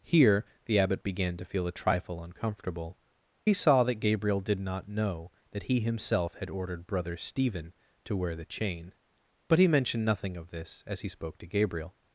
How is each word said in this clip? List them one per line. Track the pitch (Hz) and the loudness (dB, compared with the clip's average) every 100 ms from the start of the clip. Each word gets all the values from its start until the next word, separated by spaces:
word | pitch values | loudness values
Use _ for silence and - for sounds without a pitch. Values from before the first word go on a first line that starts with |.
Here | - 170 120 101 - _ | 4 6 8 6 0 _
the | - 104 | 0 2
Abbot | 95 95 | 4 0
began | 98 92 90 87 | -2 -2 -2 -2
to | |
feel | 95 95 87 | -4 -2 -2
a | |
trifle | - - 90 - 87 | -2 0 0 -2 -10
uncomfortable, | 85 - 113 104 - 85 82 - _ _ _ _ | -10 -6 -6 -4 -6 -6 -8 -12 _ _ _ _
he | - | 0
saw | 202 - 131 | 2 6 6
that | 120 110 | 4 2
Gabriel | 107 107 104 98 | 0 2 2 0
did | 98 98 | 0 -2
not | 95 95 98 | -2 -6 -4
know | 104 107 82 82 _ _ | -2 -2 -2 -10 _ _
that | 101 | -10
he | - 127 | -2 0
himself | 113 113 - 104 87 - | 0 -4 0 0 0 -6
had | 90 | -8
ordered | 95 90 87 87 | -6 -6 -8 -4
Brother | 95 87 85 | -4 -4 -8
Stephen | - - 131 92 80 _ _ _ - | -6 -2 -2 -2 -10 _ _ _ -6
to | 98 | -2
wear | 90 80 | -2 -4
the | 82 | -10
chain. | - 107 85 85 _ _ _ _ _ _ | -6 -4 -4 -12 _ _ _ _ _ _
But | 165 | 4
he | 185 | 6
mentioned | 147 127 117 110 | 4 2 0 0
nothing | 107 98 87 | 0 -2 -6
of | 85 | -8
this | 82 82 - - | -10 -10 -14 -8
as | 95 | -6
he | 95 | -6
spoke | - 82 - | -6 -10 -8
to | 87 | -4
Gabriel. | 101 104 85 80 _ _ | 0 0 -2 -8 _ _